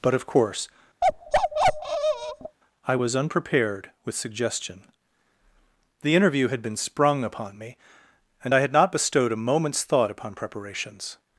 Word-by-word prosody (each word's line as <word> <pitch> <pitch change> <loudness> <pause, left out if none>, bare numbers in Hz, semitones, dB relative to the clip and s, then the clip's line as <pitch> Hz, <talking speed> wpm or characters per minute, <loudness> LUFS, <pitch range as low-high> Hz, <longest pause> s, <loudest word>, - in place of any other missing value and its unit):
"But, 125 - +2
of 130 - 0
course, - - +1 2.2
I 130 -1 +2
was 125 0 0
unprepared 120 - -1
with - - -7
suggestion. 110 -5 -4 1.2
The 150 +3 +3
interview 140 -9 +5
had 135 -4 -4
been 110 -2 -7
sprung 145 -2 +2
upon 105 -2 -9
me, 115 +3 -15 0.7
and 130 +2 +1
I 135 - +7
had 140 0 0
not 155 +6 +6
bestowed 120 -8 +2
a 110 - -2
moment's 145 +6 0
thought - - +2
upon - - -12
preparations. 100 -1 -9
125 Hz, 130 wpm, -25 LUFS, 110-145 Hz, 2.2 s, I